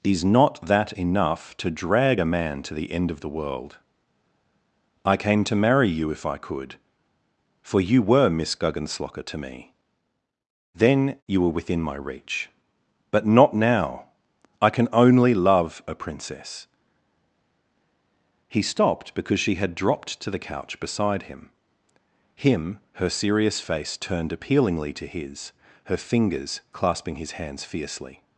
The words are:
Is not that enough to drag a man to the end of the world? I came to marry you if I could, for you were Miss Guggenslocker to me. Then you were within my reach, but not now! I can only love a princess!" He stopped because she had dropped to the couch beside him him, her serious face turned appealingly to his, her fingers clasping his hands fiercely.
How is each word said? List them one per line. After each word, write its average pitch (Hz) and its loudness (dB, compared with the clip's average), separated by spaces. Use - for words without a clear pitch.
Is 90 0
not 123 4
that 101 2
enough 87 -2
to 98 -4
drag 104 0
a 87 0
man 80 -2
to - -12
the 78 -8
end 85 -2
of 76 -8
the 78 -10
world? 71 -8
I 98 2
came 104 0
to 110 -2
marry 117 2
you 78 -2
if 76 -8
I 73 -4
could, 67 -12
for 101 0
you 113 4
were 117 4
Miss 80 -2
Guggenslocker 76 -6
to - -12
me. 65 -14
Then 135 4
you 95 2
were 85 2
within 85 -2
my 73 -4
reach, 67 -10
but 107 2
not 117 8
now! 107 0
I 107 4
can 120 2
only 123 6
love 90 2
a 80 -10
princess!" - -14
He 104 0
stopped - 0
because 92 0
she 101 0
had 90 -2
dropped - -2
to 107 -8
the 95 -8
couch - -12
beside 101 -4
him 71 -18
him, 104 0
her 90 -2
serious 107 0
face - -6
turned 82 -4
appealingly 85 0
to 71 -12
his, 71 -12
her 92 -4
fingers 87 -2
clasping 85 -2
his 78 -10
hands 71 -10
fiercely. 71 -10